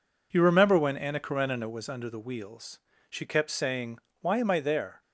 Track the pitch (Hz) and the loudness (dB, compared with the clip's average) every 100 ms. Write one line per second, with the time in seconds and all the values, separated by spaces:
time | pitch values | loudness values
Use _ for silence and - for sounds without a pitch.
0 | _ _ _ 175 175 175 202 180 147 139 | _ _ _ 4 6 8 6 6 4 -2
1 | 143 147 - 139 135 123 113 113 113 127 | -6 -6 -4 -2 -2 -2 -4 -8 -10 -8
2 | 120 113 117 123 101 113 - - _ _ | -8 -8 -8 -10 -10 -16 -18 -20 _ _
3 | _ - 151 156 156 - 139 127 117 117 | _ -12 0 0 0 -4 -2 -2 -6 -12
4 | _ _ 170 220 220 175 139 151 95 - | _ _ -2 0 0 0 0 -2 -4 -14
5 | _ | _